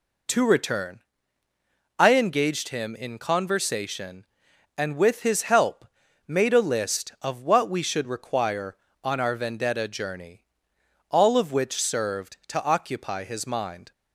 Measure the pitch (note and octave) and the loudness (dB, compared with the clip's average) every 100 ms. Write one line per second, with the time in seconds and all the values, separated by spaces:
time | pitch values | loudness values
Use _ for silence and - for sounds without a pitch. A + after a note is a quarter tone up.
0 | _ _ - A#3 B3 E3+ - A2 F#2 F#2+ | _ _ -4 0 4 4 2 -4 -6 -14
1 | _ _ _ _ _ _ _ _ _ - | _ _ _ _ _ _ _ _ _ 4
2 | F#3 C4 G#3+ C#3+ D3 D3 - B2 A2 A2 | 6 6 2 0 0 -2 -6 -6 -6 -8
3 | B2 A#2 - E3+ F#3 G3 - A2 G2+ - | -10 -10 -2 -2 0 -2 -2 -4 -6 -8
4 | F#2+ F#2 _ _ _ _ _ - D3+ C#3+ | -10 -14 _ _ _ _ _ -4 -4 4
5 | G#3 A#3+ A#3 G#3 - A3+ A#2+ - - _ | 2 4 -2 -2 4 4 4 -2 -20 _
6 | _ _ - E3 A3+ A#3+ F#3 A#2 G2 - | _ _ -4 0 4 4 4 0 0 -4
7 | - _ C3+ B2 C3+ A3+ A3+ F3+ - D#3 | -6 _ -8 -6 2 2 4 -4 -2 -4
8 | B2+ B2 - C3 A2+ G#2 G2 _ _ _ | -4 -8 -2 0 0 -2 -8 _ _ _
9 | C3 C3+ B2 A#2 A#2 A2+ B2 A#2 G#2+ G#2 | -6 -2 -2 -2 -6 -2 -2 -2 -4 -6
10 | G2 F#2 F2 E2+ _ _ _ _ _ _ | -8 -8 -14 -20 _ _ _ _ _ _
11 | _ D#3 G#3 B3 E3+ C3+ C3 - - A#2+ | _ 4 6 4 2 0 0 -2 -2 -2
12 | G#2+ G2 F#2 - - D#3+ D3 E3+ - B2 | -2 -4 -10 -20 -8 -4 0 0 0 -8
13 | - F#2+ F#2+ A2+ B2+ A#2+ G2 F2 A2 _ | -6 -8 -6 -8 -6 -6 -6 -12 -20 _
14 | _ | _